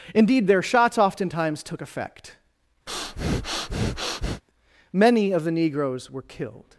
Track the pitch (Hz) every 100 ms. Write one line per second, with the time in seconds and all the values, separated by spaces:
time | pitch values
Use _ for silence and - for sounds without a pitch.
0 | - 214 214 262 185 190 - 247 233 233
1 | 196 - 185 156 160 151 - 160 143 -
2 | 107 - - - _ _ _ _ - -
3 | - - - - - - - - - -
4 | - - - - _ _ _ _ _ 180
5 | 226 233 196 180 160 165 165 143 139 127
6 | - 131 - - 127 123 -